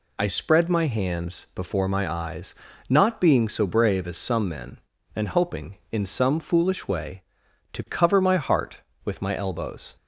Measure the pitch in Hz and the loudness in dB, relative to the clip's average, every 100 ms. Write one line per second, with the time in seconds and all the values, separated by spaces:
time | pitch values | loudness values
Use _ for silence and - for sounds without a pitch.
0 | _ - 101 - - 160 170 170 160 113 | _ -2 0 0 2 2 4 0 0 0
1 | 92 87 87 - - - 92 98 95 98 | 0 -2 -4 -8 -12 -8 -4 0 0 0
2 | 92 85 82 82 90 - - - - 135 | -2 -4 -4 -8 -10 -14 -20 -20 0 2
3 | 214 - 175 131 113 - 98 110 117 95 | 2 4 4 4 2 0 0 4 4 2
4 | 87 82 - 117 98 73 60 - _ _ | -2 -6 0 0 0 -4 -10 -16 _ _
5 | _ - 104 175 175 78 76 - _ 110 | _ -4 -2 0 -2 -4 -8 -14 _ -4
6 | 101 - 127 156 - 170 175 185 - 85 | -4 0 0 0 0 2 2 -2 -4 -4
7 | 76 95 _ _ _ _ _ - - - | -4 -10 _ _ _ _ _ -10 -8 0
8 | 170 196 185 185 - 85 - - _ _ | 2 4 4 0 2 0 0 -14 _ _
9 | - - 98 92 98 85 78 - - - | -6 -4 -2 -2 -2 -4 -6 -8 -14 -16